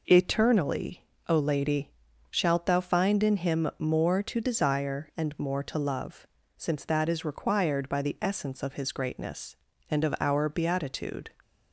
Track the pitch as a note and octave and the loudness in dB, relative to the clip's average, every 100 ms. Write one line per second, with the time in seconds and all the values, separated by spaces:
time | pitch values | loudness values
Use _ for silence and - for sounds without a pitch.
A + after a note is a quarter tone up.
0 | - F3+ F3+ - A#3 A3 C#3+ - - - | 8 6 6 2 4 4 2 -2 -4 -10
1 | _ _ - E3 C#3+ C#3+ C#3+ D3 C#3 _ | _ _ 0 2 2 0 2 0 -2 _
2 | _ _ _ - F3 E3+ - F3+ F3+ F3 | _ _ _ -2 2 2 2 0 2 2
3 | F#3+ G#3 G#3+ G3+ E3+ D#3+ D#3+ - D#3 D#3+ | 4 2 2 2 2 2 0 -2 0 2
4 | E3 F#3 G3+ A#3 A#3+ A3+ D3 C#3 C#3 C#3 | 2 0 -2 -2 -2 0 0 0 -2 -6
5 | D#3+ - D#3 D3 C#3+ C#3 C#3 D#3 C#3+ C3 | -8 -4 -4 -2 -4 -4 -4 -2 -2 -2
6 | - - - _ _ _ - D3+ - D#3 | -6 -12 -20 _ _ _ -4 -4 0 0
7 | D#3 D#3+ D#3+ - - G#3 E3+ C#3 C3+ C#3+ | 0 -2 -4 -4 -2 0 2 0 -2 -2
8 | C#3+ - F#3+ - C3+ B2+ C#3 - C3 - | -2 -2 -4 -4 -8 -6 -6 -4 -6 -4
9 | C3 - G2+ - - - _ _ _ D3+ | -6 -4 -8 -8 -14 -18 _ _ _ 0
10 | D3+ C#3+ D3 C#3+ D3+ D3+ E3 F3+ C#3+ - | 0 0 0 0 0 -2 -2 -2 -4 -6
11 | - - - _ _ _ _ | -8 -8 -12 _ _ _ _